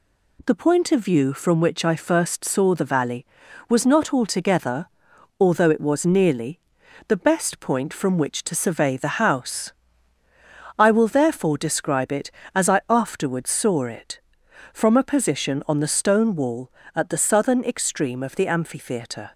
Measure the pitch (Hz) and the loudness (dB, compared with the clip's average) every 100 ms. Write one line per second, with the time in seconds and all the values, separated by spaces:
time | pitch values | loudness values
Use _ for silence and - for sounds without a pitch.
0 | _ _ _ _ - 208 320 349 339 285 | _ _ _ _ -2 0 2 2 2 0
1 | 196 160 135 139 - 165 165 165 165 160 | 2 2 2 -2 0 2 2 0 -2 -2
2 | - 175 175 - - - 190 175 139 135 | 0 0 0 -4 -4 0 0 0 0 0
3 | 123 123 _ _ - - - 233 247 311 | -2 -6 _ _ -20 -20 0 2 4 2
4 | 302 269 220 190 185 175 127 123 - _ | 2 -2 -2 -2 0 0 0 -6 -8 _
5 | _ - _ _ 185 165 170 151 147 143 | _ -20 _ _ 2 4 4 2 0 0
6 | 175 190 185 123 117 165 _ _ _ - | 2 4 4 0 -6 -12 _ _ _ -20
7 | - 214 - 320 - - - 135 139 - | -4 0 0 0 -4 -10 -4 -4 -4 -4
8 | 196 180 139 - - 170 208 165 143 131 | -2 0 -2 -4 -8 -4 -4 0 -2 0
9 | 143 - 220 135 - - - _ _ _ | -6 0 0 0 -4 -12 -12 _ _ _
10 | _ _ _ _ - - - - 214 220 | _ _ _ _ -20 -20 -14 2 4 6
11 | 220 277 320 - 165 147 160 - - 135 | 2 4 2 0 -4 -2 -4 -4 -2 -2
12 | 131 143 - - - 190 185 190 - 233 | -2 -6 -8 -18 -6 0 2 2 2 0
13 | 208 - 143 127 - - 220 165 123 110 | 0 -6 -6 -4 -6 -2 0 0 -2 -8
14 | _ - _ _ _ - - - 220 240 | _ -20 _ _ _ -20 -20 0 4 4
15 | 262 285 196 139 - 139 - 147 147 - | 2 -2 0 -4 -4 -4 -2 -2 0 0
16 | - 202 226 170 123 117 127 _ - - | 2 2 2 0 -4 -4 -12 _ -8 -6
17 | 160 165 - 214 220 254 247 - - - | -4 -2 2 2 2 0 -2 -4 -8 -4
18 | 143 127 135 - 190 170 156 143 - 120 | -4 -4 -8 -4 -2 -2 -4 -12 -8 -10
19 | 117 - 104 | -8 -14 -14